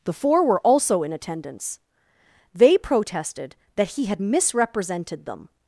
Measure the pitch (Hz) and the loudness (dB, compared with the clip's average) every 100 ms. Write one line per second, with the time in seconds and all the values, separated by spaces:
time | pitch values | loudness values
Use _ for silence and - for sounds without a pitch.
0 | - 165 285 330 320 196 233 277 - 190 | -8 -4 2 2 4 2 4 4 2 0
1 | 151 160 - 160 147 131 - - _ _ | -2 -6 -8 -8 -10 -12 -12 -12 _ _
2 | _ _ _ _ _ 175 247 381 - 226 | _ _ _ _ _ 6 6 6 2 -2
3 | 208 175 156 - 139 - _ - 190 - | 0 -6 -8 -10 -14 -16 _ -4 -4 -2
4 | 220 202 196 302 - 240 233 220 175 175 | -4 -2 0 0 0 0 -2 -2 -6 -6
5 | 170 160 151 90 - _ | -8 -12 -10 -14 -16 _